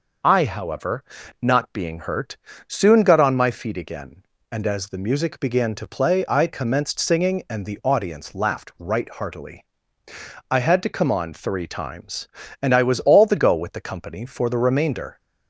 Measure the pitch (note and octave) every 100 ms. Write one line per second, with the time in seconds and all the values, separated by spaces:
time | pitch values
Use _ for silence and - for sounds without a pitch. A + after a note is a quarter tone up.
0 | _ _ D3 F#3+ B2+ F#2 F2+ D#2 F2 B2
1 | _ - - _ B2 B2+ - G#2+ E2+ E2
2 | - F2 C3+ - - - _ - G3+ A3+
3 | F#3 D#3 C#3 C3 B2+ - A2+ F2+ E2+ D#2
4 | C2+ B1 _ _ _ A2+ G#2 G2+ - F#2+
5 | G2+ C#3+ D#3+ - C3 B2 A2+ G#2+ - -
6 | C3+ F#3 - C3 E3 - A#2+ C3+ D3 -
7 | - E3 F#3 F#3 - A2 G2 G2+ C3 C3+
8 | G2 D2+ - F#2+ G#2 D#2 - _ E2+ A2+
9 | - - F#2+ E2+ D2 D#2 _ _ _ _
10 | - - - - _ C3+ B2 F#3 G#3 -
11 | D#3 G2 E2 D#2+ A2+ F#2+ E2+ - C#2 E2+
12 | G2 - - - - - C#3 B2+ B2 B2+
13 | C#3+ F3 G#3+ F3+ A2+ E2+ E2+ G#2+ - F#2
14 | E2+ E2+ B2 - A#2+ A#2+ B2+ C3 D#3+ G2+
15 | C#2+ - _ _